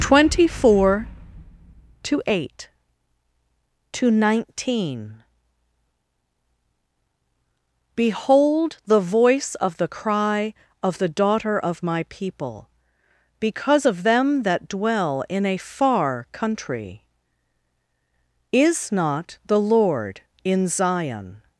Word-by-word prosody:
Twenty 310 +2 +5
four 200 -1 +5 1.0
to - - -2
eight - - -4 1.2
to 245 -2 +2
nineteen 215 - -1 2.8
Behold 280 +8 +2
the 215 -1 +5
voice 240 +9 +2
of 190 -3 -3
the 170 -1 -3
cry 210 0 -2 0.3
of 185 -3 -3
the 185 -2 0
daughter 210 +4 0
of 170 -2 -5
my 165 -1 -3
people 125 - -10 0.7
because 275 +6 +2
of 185 -9 +1
them 260 +5 +3
that 180 -6 -2
dwell 195 - -2
in 195 +2 -2
a 190 -1 -1
far 175 - -1
country: 120 - -7 1.5
Is 295 +1 +2
not 160 -4 -3
the 210 0 +3
LORD 185 - +1 0.2
in 190 0 0
Zion? 150 - -3
200 Hz, 90 wpm, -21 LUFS, 170-230 Hz, 2.8 s, Twenty